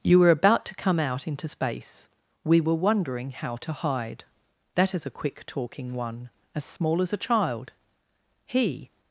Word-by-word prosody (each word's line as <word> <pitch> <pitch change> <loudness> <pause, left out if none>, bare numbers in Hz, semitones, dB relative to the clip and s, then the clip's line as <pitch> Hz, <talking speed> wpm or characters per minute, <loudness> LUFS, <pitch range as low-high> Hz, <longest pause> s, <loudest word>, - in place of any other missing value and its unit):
"You 180 - +8
were 175 -1 +9
about 195 +8 +5
to 190 - -5
come 185 -4 +1
out 135 -2 -2
into 155 0 -4
space. 60 - -4 0.4
We 165 +1 +6
were 165 +1 +2
wondering 160 - 0
how 120 -2 -6
to 140 +6 -6
hide!" 130 -7 -4 0.5
That 190 +2 +3
is 180 - -3
a - - -10
quick 145 - -5
talking 125 -1 -6
one, 120 0 -6 0.2
as 150 -3 -4
small 165 +1 0
as 185 +2 -1
a 205 - -2
child. 185 - 0 0.7
He 245 - -1
155 Hz, 170 wpm, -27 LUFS, 130-185 Hz, 0.7 s, were